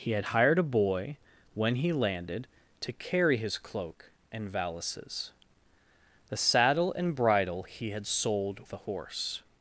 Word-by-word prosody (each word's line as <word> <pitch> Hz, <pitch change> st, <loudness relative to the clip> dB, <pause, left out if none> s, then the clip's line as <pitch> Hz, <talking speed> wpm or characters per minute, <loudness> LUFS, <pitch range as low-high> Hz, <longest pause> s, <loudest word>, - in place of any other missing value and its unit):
He 115 Hz, -, -2 dB
had 105 Hz, -2 st, -1 dB
hired 120 Hz, +8 st, +5 dB
a 185 Hz, -, +5 dB
boy, 110 Hz, -, 0 dB, 0.4 s
when 110 Hz, +3 st, +1 dB
he 170 Hz, +7 st, +1 dB
landed, 105 Hz, -, -2 dB, 0.3 s
to -, -, -5 dB
carry 170 Hz, -7 st, +2 dB
his 110 Hz, -4 st, -3 dB
cloak -, -, -9 dB, 0.3 s
and 110 Hz, -2 st, -7 dB
valises. 85 Hz, -4 st, -5 dB, 1.0 s
The -, -, -5 dB
saddle 170 Hz, +6 st, +5 dB
and 175 Hz, -1 st, -1 dB
bridle 100 Hz, -, +2 dB
he 115 Hz, -3 st, -7 dB
had 105 Hz, 0 st, -7 dB
sold 100 Hz, -3 st, 0 dB
the -, -, -10 dB
horse. -, -, -5 dB
110 Hz, 145 wpm, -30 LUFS, 100-140 Hz, 1.0 s, hired